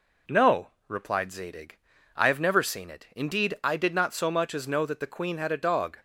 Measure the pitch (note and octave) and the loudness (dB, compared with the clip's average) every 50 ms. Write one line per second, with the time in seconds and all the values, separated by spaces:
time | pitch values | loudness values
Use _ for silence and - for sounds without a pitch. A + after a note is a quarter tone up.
0 | _ _ _ _ _ - C3+ G3 B3+ B3+ C#3 F2+ F#2 - _ _ _ _ G#2+ G2+ | _ _ _ _ _ 0 4 6 6 6 6 4 -2 -10 _ _ _ _ -8 -8
1 | - - G#2 F#2+ F#2+ F#2 F#2 F#2+ F#2 F2 E2+ D#2+ D#2+ D#2+ - _ _ _ _ _ | -4 -2 -2 -2 -2 -4 -8 -10 -12 -10 -12 -14 -16 -18 -20 _ _ _ _ _
2 | _ _ _ - A2 B2+ C#3 C#3 D#3 F3+ F#3+ F#3+ C#3+ - - G#2 F2+ F2 D2+ C#2+ | _ _ _ 2 2 2 4 2 0 2 4 2 2 2 -6 -6 -10 -12 -14 -16
3 | - _ _ - C#3 D3+ F3+ G#3+ G#3 G3+ F#3+ - - C#3 D#3 E3 F3+ F3+ E3 F#3 | -18 _ _ -6 -4 -2 0 0 0 -2 -2 -2 -2 -2 0 2 0 0 2 0
4 | F3+ - - - F3 E3 E3 E3+ E3+ - - D3 B2+ C3+ C#3+ D3+ D#3 C#3+ D3+ _ | -2 -2 -2 -2 -2 0 2 0 0 0 -4 -8 -4 -2 -2 -2 0 -2 -4 _
5 | C#3+ - - - F3 F3+ E3+ D#3 D#3 D#3 D#3 D3 E3 E3+ F3 C#3 F2+ E2+ - - | -6 -10 -6 -6 -4 -4 -4 -4 -2 -2 -2 0 0 0 2 2 0 -2 -6 -12